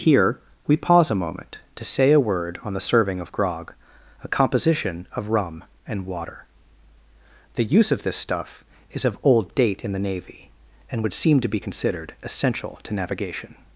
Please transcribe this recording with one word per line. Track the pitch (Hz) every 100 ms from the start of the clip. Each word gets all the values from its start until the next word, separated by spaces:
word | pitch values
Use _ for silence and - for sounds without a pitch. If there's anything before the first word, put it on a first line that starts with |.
Here, | 160 131 95 131 _ _
we | - 156
pause | - 175 160
a |
moment, | 104 82 82 - - _
to | -
say | - - 135
a | 151
word | 113 92 85 87
on | 110
the | 95
serving | - 120 98 92
of | 85
grog | - 95 82 85 - _ - - -
a | -
composition | - 131 123 160 156 98 85 90
of | - 104
rum | 110 90 80 - _ -
and | 104 92
water. | 87 82 - - _ _ _ _ _ _ _ _ - _
The | -
use | 113 180 220
of | 123
this | 95 -
stuff | - 87 - - _ _ _
is | 123
of | 127 101
old | 147 117 98
date | - 117 95
in | 104
the | 98
navy, | 98 92 - - - _ _ _ -
and | 117
would | 107
seem | - 160 143
to | 113
be | 104
considered | - - - 87 80 -
essential | - - 131 113 92 90
to | -
navigation. | 101 87 95 95 - - - -